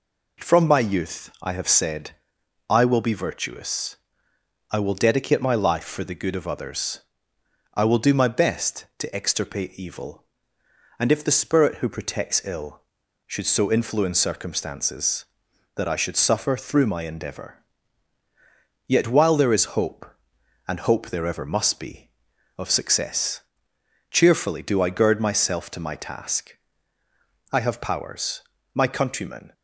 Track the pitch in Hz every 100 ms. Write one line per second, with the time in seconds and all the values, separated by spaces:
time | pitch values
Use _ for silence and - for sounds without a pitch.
0 | _ _ _ _ - 170 160 143 113 95
1 | 80 - - _ - 90 87 - 85 78
2 | - _ _ _ _ _ - 110 123 120
3 | 113 101 90 - - 60 - - - -
4 | _ _ _ _ _ _ _ 107 101 92
5 | 113 131 - 147 131 117 98 82 - -
6 | 87 90 95 90 85 76 69 69 - -
7 | _ _ _ _ _ _ _ - 110 113
8 | 143 139 127 113 160 95 - - - _
9 | - 101 - - 98 104 92 - 90 -
10 | 67 - _ _ _ _ _ _ _ _
11 | 120 147 - - - 160 147 - 117 107
12 | - - - - 98 82 76 - _ _
13 | _ _ _ - 95 - 101 113 113 110
14 | 92 90 - - 87 78 76 69 - 65
15 | - - - _ _ _ _ - 90 80
16 | - - - 110 - 131 - 143 123 85
17 | 82 80 76 - - - _ _ _ _
18 | _ _ _ _ _ _ _ _ - 127
19 | 110 131 165 151 131 107 - - 87 -
20 | - _ _ _ _ _ - 90 - 113
21 | - 87 85 82 71 101 - - 58 -
22 | _ _ _ _ _ - 92 - - -
23 | - - - - _ _ _ _ _ _
24 | _ - 175 165 - 76 76 98 92 92
25 | 110 107 107 104 - 85 - - 80 76
26 | - 71 - - - - _ _ _ _
27 | _ _ _ _ _ 135 117 107 - 80
28 | - - - - _ _ _ 135 131 -
29 | 131 - 87 60 - _